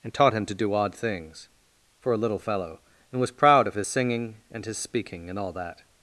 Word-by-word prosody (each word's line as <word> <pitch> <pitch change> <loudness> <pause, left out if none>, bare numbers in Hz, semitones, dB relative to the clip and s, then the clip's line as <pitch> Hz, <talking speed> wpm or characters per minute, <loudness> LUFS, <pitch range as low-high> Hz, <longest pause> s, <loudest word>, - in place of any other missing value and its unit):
And - - -11
taught 140 -2 +6
him 110 -2 -2
to 105 - -6
do 105 0 -1
odd 105 -3 0
things, 85 -9 -7 0.5
for 125 - -1
a 115 - +2
little 110 -3 -1
fellow, 90 -3 -5 0.3
and 125 - -2
was 125 - +1
proud 140 +3 +7
of - - -6
his 105 -2 -3
singing, 120 -3 -1
and 115 -2 -11
his 110 -1 -6
speaking, 95 -7 -6
and 95 - -9
all 100 -2 -5
that. 90 -1 -10
105 Hz, 230 wpm, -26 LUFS, 95-120 Hz, 0.5 s, proud